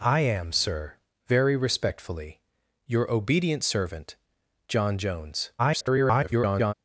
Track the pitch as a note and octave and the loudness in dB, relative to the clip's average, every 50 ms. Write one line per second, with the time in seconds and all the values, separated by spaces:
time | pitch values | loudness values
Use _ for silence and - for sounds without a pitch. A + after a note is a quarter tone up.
0 | - A#2+ C3+ D#3+ D#3 B2 G#2+ F#2 F2 E2 E2 - - G#2 E2+ D2+ D#2 - - _ | 2 2 2 4 2 2 0 -2 -4 -2 -2 -2 -2 0 -2 -4 -6 -10 -14 _
1 | _ _ _ _ _ - B2 B2 C3+ C#3 C#3 C3 B2+ B2 - - - G2 - - | _ _ _ _ _ 2 2 4 4 4 2 2 0 -2 -2 0 -2 -4 -4 -6
2 | - - F2 D#2+ D2+ D2+ - _ _ _ _ _ _ _ _ _ _ - A#2 A#2 | -10 -8 -8 -8 -8 -12 -16 _ _ _ _ _ _ _ _ _ _ -2 0 0
3 | A#2+ - A#2 A2+ G#2 G2 C#3+ F3+ F3+ E3+ D3+ C3+ - - - G#2+ F#2 E2+ E2 D#2+ | 0 0 0 -2 2 2 2 2 2 0 0 0 -2 -2 0 0 -2 -2 -6 -10
4 | D#2 - - _ _ _ _ _ _ _ _ _ _ - - A2+ G#2 G#2 G2 F#2+ | -12 -14 -20 _ _ _ _ _ _ _ _ _ _ -2 0 0 2 2 0 -2
5 | G2+ G2 F2+ E2+ D#2 D2+ C#2+ - - - _ - A#2+ C#3+ D#3+ - - - C3 C3 | -2 -4 -4 -4 -8 -8 -8 -8 -8 -8 _ 0 0 0 0 0 0 0 2 2
6 | C3+ C3 A2 C3 C#3+ - A#2+ A#2 A#2+ G2+ G2 G2 A#2 G#2 G#2 _ | 4 4 2 2 2 0 0 2 2 2 2 2 0 0 0 _